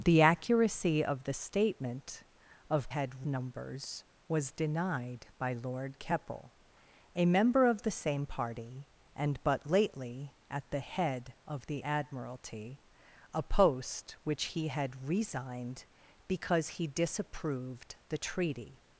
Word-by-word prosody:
The 165 -2 +9
accuracy 170 -1 +6
of 135 -2 -2
the 140 - -1
statement 135 - -1 0.5
of 150 -6 +2
had 135 -1 -4
numbers 130 -1 -5 0.2
was 155 -4 0
denied 150 -7 -2
by 125 -1 -1
Lord 130 +3 -6
Keppel, - - -4 0.6
a 175 0 +5
member 240 +8 +7
of 235 -1 +3
the 220 - +1
same 145 -5 -1
party, 120 +1 -6 0.3
and 145 -1 0
but 145 0 +1
lately 140 - +1 0.2
at 140 -1 -6
the 145 - -1
head 130 -5 -2
of 145 -5 -7
the 145 -4 -5
admiralty, 130 -4 -5 0.5
a 160 - +1
post 135 -7 +3
which 150 +3 -2
he 155 -1 0
had 135 -2 -4
resigned 130 - -3 0.4
because 170 -3 +1
he 170 - 0
disapproved 140 - -3
the 155 - -2
treaty. 150 - -3
145 Hz, 125 wpm, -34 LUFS, 130-165 Hz, 0.6 s, The